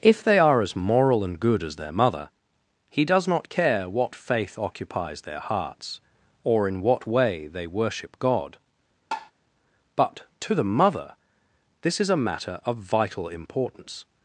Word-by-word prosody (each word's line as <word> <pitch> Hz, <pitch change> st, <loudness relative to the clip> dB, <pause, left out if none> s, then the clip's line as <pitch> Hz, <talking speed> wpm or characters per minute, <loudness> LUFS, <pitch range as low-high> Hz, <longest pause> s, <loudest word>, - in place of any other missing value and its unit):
If 220 Hz, -1 st, +7 dB
they 210 Hz, -3 st, +7 dB
are 150 Hz, -7 st, +7 dB
as 90 Hz, -4 st, -3 dB
moral 115 Hz, +4 st, +4 dB
and 90 Hz, -3 st, -6 dB
good 110 Hz, -2 st, +2 dB
as 75 Hz, -2 st, -7 dB
their 75 Hz, 0 st, -10 dB
mother, 120 Hz, +8 st, +1 dB, 0.6 s
he 150 Hz, -, +2 dB
does 185 Hz, +2 st, +3 dB
not 170 Hz, -4 st, 0 dB
care 160 Hz, -, +2 dB
what 120 Hz, +6 st, -2 dB
faith -, -, -3 dB
occupies -, -, -6 dB
their -, -, -9 dB
hearts -, -, -6 dB, 0.4 s
or 110 Hz, -4 st, +3 dB
in 95 Hz, -1 st, -4 dB
what 125 Hz, +5 st, +2 dB
way 110 Hz, -9 st, +1 dB
they 85 Hz, +2 st, -8 dB
worship 105 Hz, +5 st, -4 dB
God. 130 Hz, -1 st, 0 dB, 1.4 s
But -, -, +1 dB, 0.2 s
to 220 Hz, -, 0 dB
the -, -, +1 dB
mother 150 Hz, -, +2 dB, 0.7 s
this 170 Hz, +4 st, +1 dB
is 205 Hz, -1 st, +1 dB
a 190 Hz, -, +5 dB
matter 105 Hz, -, -3 dB
of 120 Hz, -1 st, -2 dB
vital 105 Hz, -3 st, -1 dB
importance. 85 Hz, +10 st, -7 dB
115 Hz, 155 wpm, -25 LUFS, 90-140 Hz, 1.4 s, If